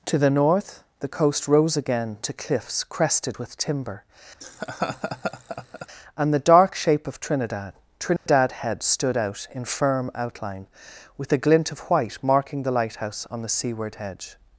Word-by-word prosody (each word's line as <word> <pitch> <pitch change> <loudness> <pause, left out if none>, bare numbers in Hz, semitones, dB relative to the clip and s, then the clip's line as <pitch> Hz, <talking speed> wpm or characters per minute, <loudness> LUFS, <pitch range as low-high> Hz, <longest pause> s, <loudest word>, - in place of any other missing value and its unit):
To 160 - +1
the 140 -2 +4
north 150 +8 +2 0.2
the 140 - -5
coast 145 -1 0
rose 150 +2 +5
again 115 -6 -2
to - - -3
cliffs - - -3
crested - - 0
with - - -11
timber, 125 -10 -4 2.1
and 150 0 +1
the 145 +3 0
dark 185 +3 +9
shape 150 -2 +1
of - - -9
Trinidad 110 - -4 0.3
Trinidad 145 -7 +3
Head 110 -5 -6
stood 130 -3 +2
out 100 -3 -3
in 125 -2 -8
firm 130 0 0
outline, 100 -5 -7 0.5
with 140 +1 -9
a 150 - +4
glint 160 +3 +4
of 150 - -13
white 155 - +1
marking 135 +1 +1
the 130 -1 -1
lighthouse 110 -2 -3
on 120 -1 -7
the 115 - -9
seaward 110 -2 -3
edge. 100 -3 -10
135 Hz, 150 wpm, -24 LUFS, 115-150 Hz, 2.1 s, dark